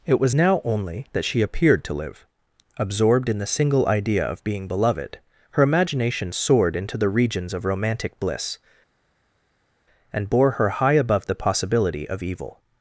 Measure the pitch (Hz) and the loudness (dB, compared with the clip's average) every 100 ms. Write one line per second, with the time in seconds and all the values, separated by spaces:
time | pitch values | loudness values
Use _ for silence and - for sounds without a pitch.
0 | - 131 131 139 180 190 117 107 92 87 | 2 2 4 4 2 2 0 -2 -4 -8
1 | - - - 117 104 - 165 95 - 73 | -6 -6 -2 0 0 2 4 4 0 -6
2 | 76 - _ _ _ _ _ - 101 98 | -6 -12 _ _ _ _ _ -6 -4 2
3 | 110 127 127 104 101 - 147 139 - 107 | 4 4 2 -2 -4 -2 2 2 2 0
4 | 101 101 64 78 - 101 95 95 117 80 | 0 0 -2 -4 -6 -6 -4 0 0 0
5 | 65 - _ _ _ - 139 160 180 135 | -8 -14 _ _ _ 0 2 2 0 0
6 | 117 - 90 - - 127 87 90 98 107 | -2 -2 -6 -6 2 4 4 0 -6 -2
7 | 104 107 120 101 87 92 98 95 107 120 | 0 2 0 -2 -6 -6 -4 -2 -4 -4
8 | - _ 92 69 - - _ _ _ _ | -8 _ -4 -4 -8 -12 _ _ _ _
9 | _ _ _ _ _ _ _ _ _ _ | _ _ _ _ _ _ _ _ _ _
10 | _ 110 101 120 135 - 104 - 135 151 | _ -6 0 2 2 2 -2 2 2 2
11 | 120 104 - 95 101 95 95 117 95 73 | 2 0 0 -2 -2 -2 0 0 0 -2
12 | 76 95 90 90 65 - _ _ | -8 -6 -6 -6 -10 -14 _ _